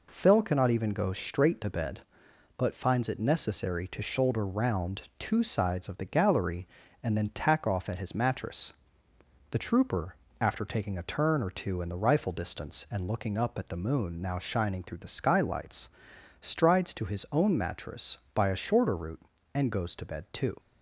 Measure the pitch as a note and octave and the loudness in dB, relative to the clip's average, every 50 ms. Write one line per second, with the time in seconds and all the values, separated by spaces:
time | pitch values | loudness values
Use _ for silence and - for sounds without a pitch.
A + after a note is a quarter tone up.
0 | _ - - - - F#3 G3+ A3 G#3+ - D#3 C#3 C3 A#2+ A#2 A2 A2+ G#2+ G2 G2+ | _ -20 -18 4 6 8 8 8 6 4 4 4 6 4 4 4 2 0 0 0
1 | G2 F#2+ F#2+ - - - - - C#3 E3 F3 - - G#2 - F2 D#2 C#2+ - - | 0 0 -2 -2 -6 -2 2 4 4 4 4 0 -4 -4 -2 -2 -2 -2 -6 -10
2 | - _ _ - - - - _ _ _ _ - C3 A#2 - - - C3 B2+ B2 | -14 _ _ -20 -20 -20 -20 _ _ _ _ -2 -2 -2 -2 0 0 2 2 2
3 | A2+ - G#2 - G#2+ B2+ D#3+ E3 - A#2 G#2 - - F#2+ F2+ E2+ F#2 - - - | 0 -2 -2 0 2 2 2 2 0 -2 -2 -2 -2 -2 -2 -2 -4 -6 -6 -6
4 | G#2 - - - C3 B2+ A#2+ A2 G#2 F#2+ F2+ G#2 A#2 B2 G#2+ F#2 F2 F2+ G2 - | -6 -2 0 2 2 2 2 0 -2 -2 -2 0 0 0 0 0 -2 -2 -4 -8
5 | - - _ _ - - A3 A#3 A#3 - - - F#2 F2+ F2+ F2+ - - F2+ - | -10 -16 _ _ -4 0 0 0 0 0 0 0 0 0 0 -2 -4 -8 -8 -8
6 | F#2+ - - D3 F#3+ G#3+ E3+ A2+ F2 F#2 E2+ F2+ F#2+ _ - - - - _ _ | -8 0 2 4 4 6 4 4 2 0 -2 -4 -8 _ -18 -20 -20 -20 _ _
7 | - A2+ G#2+ G#2+ G#2+ G#2 - - - D#3 D#3 D#3 - A2 F#2+ F2+ - - F2+ D#2+ | -2 0 0 0 0 -2 -4 0 4 4 4 4 2 0 0 0 -2 -4 -6 -6
8 | F#2+ - - G2+ A#2+ C3 C3 - - - - - - - - _ _ _ _ _ | -6 -6 -2 0 0 0 0 -2 -6 -8 -6 -6 -8 -8 -10 _ _ _ _ _
9 | _ _ _ _ - _ _ _ _ _ - - - - A#3 B3 C4 C4 - F2 | _ _ _ _ -20 _ _ _ _ _ -4 -4 0 2 4 4 4 4 0 -2
10 | D#2+ - - _ _ _ _ _ A#2 G#2 - - G#2+ - - A2+ G2 G#2 G2 F2 | -2 -4 -10 _ _ _ _ _ 0 0 0 0 -8 -4 -4 -4 -4 -2 -6 -6
11 | E2+ - - - D3+ D#3+ D#3+ D3 A2 F#2 - - - G2+ F#2 F2 F2 E2+ F2+ F2+ | -6 -6 -2 0 0 0 0 0 -2 -4 -6 -6 -4 -4 -4 -2 -4 -4 -4 0
12 | G#2 A#2 C#3+ D3 - - F2 F2 E2+ - - - D#2+ - - - - _ - G2 | 2 2 2 2 0 -4 -4 -4 -4 -4 -6 -6 -8 -6 -4 -6 -6 _ -6 -4
13 | F2+ F2+ A2+ - - A2 G2+ A2 A#2+ A#2 _ - F2+ _ F2 F2 F2+ A2+ C#3+ C3+ | -2 -4 -4 -4 -4 -4 0 0 -2 -2 _ -8 -8 _ -6 -4 -2 -2 0 0
14 | G#2 E2+ E2+ E2 F2+ F#2 F2+ F2 - - - A#2 A2 G#2 F#2+ F#2 F2+ - F2+ E2+ | -2 -4 -4 -4 -4 -4 -4 -4 -4 -2 0 0 0 0 -2 -4 -6 -8 -12 -10
15 | - - - - - C3 E3 G3 D3+ G#2 D#2 D2 C#2+ - - - - - _ - | -6 -6 -4 0 2 2 2 2 2 0 -2 -6 -6 -6 -6 -6 -6 -8 _ -20
16 | - - - - - - - _ - - - - E3+ E3 F3+ F#3+ F3+ - - - | -20 -20 -20 -20 -20 -20 -20 _ -6 -6 0 4 4 6 6 4 2 -2 -4 -6
17 | A2 E2 G#2 G2+ - - - D3+ F#3+ G#3+ F3+ A#2 F2 E2 - - - - - - | -4 -4 -4 -6 -6 -2 0 2 2 4 2 2 0 -2 -4 -6 -10 -12 -10 -8
18 | - - - - _ _ _ - G2+ G2 F#2+ - - - G#3 A#3 B3 C#3 G2 E2+ | -8 -8 -10 -10 _ _ _ 2 2 2 2 0 0 2 2 4 4 4 0 -2
19 | E2+ D#2+ D#2+ - - _ _ _ _ _ _ C#3+ C#3 A#2+ G#2 G2+ F2 E2 - - | -4 -8 -8 -12 -16 _ _ _ _ _ _ 0 0 2 0 0 -2 -2 -6 -10
20 | - - D#2+ D2+ - _ - - C#3+ A2+ - - _ _ _ _ | -10 -8 -8 -10 -10 _ -6 -2 -2 -2 -2 -6 _ _ _ _